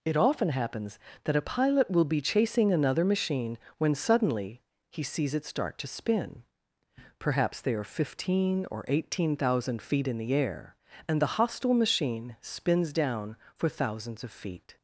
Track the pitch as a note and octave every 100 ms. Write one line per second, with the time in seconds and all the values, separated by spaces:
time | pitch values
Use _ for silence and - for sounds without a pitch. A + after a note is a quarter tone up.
0 | - D3 G#3+ D4+ F#3 C3 A#2 A2 G#2 -
1 | - - - D3 - - C4+ C#4 B3 F3
2 | D3+ D3+ - G#3 A3+ - G#3 E3+ C#3 C3+
3 | F#3 G3+ - C#3 A#2 A#2 - _ D#3 C#3
4 | - A#3 G3+ A2 G2 A#2+ _ _ _ -
5 | C#3+ - D3 D3+ - - F2+ - - -
6 | - A3 A#2+ - - _ _ _ _ -
7 | - _ D3+ C3 A#2 - C#3 A2 G#2 -
8 | D3+ - - F#3 F#3 F#3+ F#3+ A2 - D3
9 | - - E3 D3 C3 B2+ B2 A#2 - C#3+
10 | C3+ A2+ A2+ C#3 B2 D#2 - _ _ -
11 | - D#3 C#3 - A#3 - B3 A#3+ A3 -
12 | C#3 A2+ A#2+ A2+ - - - F3 E3 D3+
13 | C#3 A#2 G#2 A2+ - _ D#3+ - B2 A2
14 | G#2+ A2+ A#2+ - G2+ F2 - -